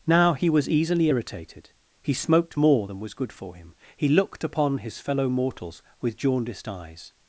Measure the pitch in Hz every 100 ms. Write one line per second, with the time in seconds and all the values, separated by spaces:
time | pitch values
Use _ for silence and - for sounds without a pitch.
0 | - 170 175 151 175 151 135 151 160 175
1 | 160 127 - 95 82 - - _ _ _
2 | - 131 - 165 170 - 151 131 101 98
3 | 107 - 127 - 95 87 85 _ - _
4 | 143 160 185 - 170 - 143 135 104 -
5 | - 139 135 127 127 - 87 - _ _
6 | 120 113 139 127 117 104 - 95 82 82
7 | - _